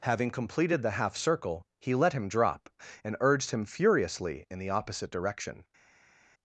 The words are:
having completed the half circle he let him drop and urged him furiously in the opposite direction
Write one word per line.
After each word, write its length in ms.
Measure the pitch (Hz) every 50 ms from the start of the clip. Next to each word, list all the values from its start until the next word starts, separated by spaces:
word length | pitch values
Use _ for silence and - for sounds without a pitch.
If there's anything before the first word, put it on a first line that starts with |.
| -
having 280 | 127 117 104 123 120
completed 500 | - 135 117 104 - - 165 175 170 147
the 160 | 117 110 101
half 180 | 123 117 98 -
circle 520 | - - 165 165 - - 95 82 82 - _ _ _
he 140 | - 131 127
let 200 | 127 156 175 151
him 140 | 135 101
drop 440 | 98 101 113 117 98 78 - _ - _ _ - - - - -
and 120 | 107 107 -
urged 320 | 123 135 143 135 - -
him 160 | - 113 104
furiously 800 | - - - 170 220 208 143 92 87 - - 92 85 71 71 - _
in 80 | 90
the 140 | 92 95 95
opposite 400 | 95 107 107 - 101 - 104 -
direction 560 | - 90 87 101 101 - - - - - - _ _ _ _ _ _ _ _ _ _ _ _ _ _ _